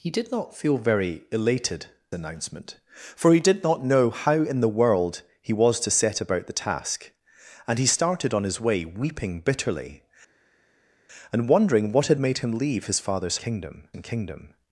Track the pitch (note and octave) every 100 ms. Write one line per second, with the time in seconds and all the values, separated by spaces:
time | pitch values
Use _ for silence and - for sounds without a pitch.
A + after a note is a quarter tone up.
0 | F3 F#3 A#3 A#3+ - - D3+ C3+ A2+ G#2+
1 | F2+ D#2+ _ A2+ A2 B2+ - E2+ - _
2 | _ F2 D#2 D#2+ - D2+ - - _ -
3 | - - E3+ E3 F#3+ F#3+ D#3+ D#3+ C3 C3+
4 | A#2+ - - D#3 D#3 C3+ A#2 G#2+ A#2+ F#2+
5 | F2 - _ _ - G#2+ A#2 A#2 - -
6 | A2 - G#2 F2+ - - - D2 - -
7 | - _ _ _ - - - A#2 B2+ -
8 | E3+ F3+ B2+ A2 G2 F2+ A2+ G2 E2 F#2
9 | D3 D#3+ G#2 E2+ C3+ C3+ B2 D#2+ C2 C#2+
10 | _ _ _ _ _ _ _ _ _ _
11 | _ - - A#2+ A#2+ F3 G#3+ A2+ G#2 B2
12 | D3 C#3+ C3+ B2+ A#2+ A2+ C#3+ A2 - G2
13 | - F#2+ F2+ - A#2 A2 D#2+ C#2 - -
14 | - A#2 F#2 C#2 D2+ _ _